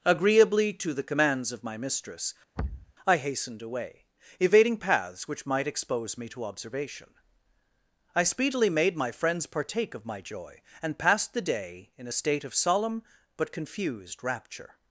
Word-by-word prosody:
Agreeably 210 +3 +6
to 175 -6 -4
the 140 - -3
commands 140 -5 +2
of 120 - -11
my 110 -1 -7
mistress, 130 +4 -3 0.7
I - - +8
hastened 130 -4 -3
away, 115 +2 -8 0.3
evading 215 +5 +7
paths 90 - 0
which 145 -2 -8
might 135 +1 0
expose 115 -6 -2
me 120 -1 -10
to 120 +1 -9
observation. 115 +7 -8 1.0
I 175 - +5
speedily 245 +5 +3
made 160 +3 +3
my 130 -5 -1
friends 165 +4 -1
partake 210 +9 -4
of 115 - -14
my 110 -4 -8
joy, - - -13 0.2
and 160 -2 -5
passed 200 +6 +4
the 240 - -2
day 90 - -5
in 125 - -14
a 120 - -8
state 145 +3 +1
of 135 - -10
solemn 225 +5 +2 0.4
but 160 - -2
confused 130 - -6
rapture. - - -7
150 Hz, 155 wpm, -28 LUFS, 120-195 Hz, 1.0 s, I